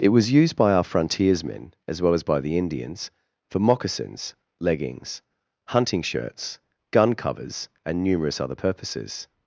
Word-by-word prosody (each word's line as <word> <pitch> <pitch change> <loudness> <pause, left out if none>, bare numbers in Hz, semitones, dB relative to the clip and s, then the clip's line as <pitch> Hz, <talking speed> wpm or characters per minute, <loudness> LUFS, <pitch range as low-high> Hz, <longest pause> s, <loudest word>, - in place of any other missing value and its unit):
It 100 - +7
was 115 +1 +5
used 155 +3 +6
by 105 -3 +5
our 90 -2 +5
frontiersmen, 85 -1 0
as 80 +2 -6
well 85 -1 +4
as 80 - -1
by 70 - +1
the 75 +5 -3
Indians, 80 -9 -4 0.4
for 95 - -2
moccasins, 120 +4 0 0.2
leggings, 65 -1 -3 0.5
hunting 120 -7 +2
shirts, - - -5 0.3
gun 110 +3 +6
covers 110 - -6 0.2
and 85 +3 -3
numerous 85 -6 0
other - - -4
purposes. 95 0 -5
90 Hz, 145 wpm, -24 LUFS, 80-110 Hz, 0.5 s, It